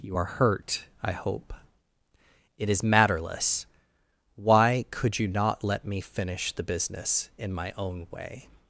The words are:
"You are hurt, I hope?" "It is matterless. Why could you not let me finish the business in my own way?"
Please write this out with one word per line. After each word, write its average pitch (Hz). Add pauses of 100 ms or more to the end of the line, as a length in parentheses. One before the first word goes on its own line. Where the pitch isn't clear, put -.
"You 92
are 87
hurt, - (160)
I 107
hope?" - (1040)
"It 104
is 101
matterless. 98 (720)
Why 110
could -
you 110
not 104
let 101
me 98
finish -
the -
business -
in 101
my 92
own 90
way?" 87 (220)